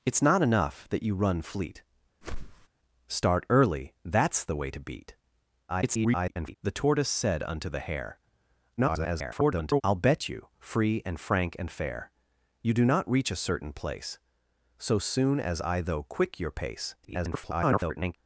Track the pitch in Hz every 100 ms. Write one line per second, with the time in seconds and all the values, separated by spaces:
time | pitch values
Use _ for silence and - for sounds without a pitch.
0 | - - 143 190 139 110 71 - - 104
1 | 110 95 101 85 - - 82 - _ _
2 | _ _ - - - - _ _ _ _
3 | _ - 98 90 - 127 123 71 65 _
4 | 85 107 156 - - 78 67 73 71 57
5 | - - _ _ _ _ - 92 - 113
6 | 110 90 90 90 78 - 98 - 143 147
7 | 139 - 123 78 - 82 85 71 - 76
8 | 55 - _ _ _ _ _ - 135 160
9 | 80 85 69 - 147 87 78 143 95 98
10 | 123 156 - 58 - _ - 117 107 110
11 | 95 82 - 95 87 - 85 - 73 57
12 | - _ _ _ _ _ 113 113 120 165
13 | - 131 - 92 - 78 73 - 78 53
14 | - - _ _ _ _ _ _ - 107
15 | - - 135 143 87 82 - 90 87 78
16 | 71 - 180 - 80 - 67 55 - -
17 | - 90 80 - - 82 147 120 82 73
18 | 90 -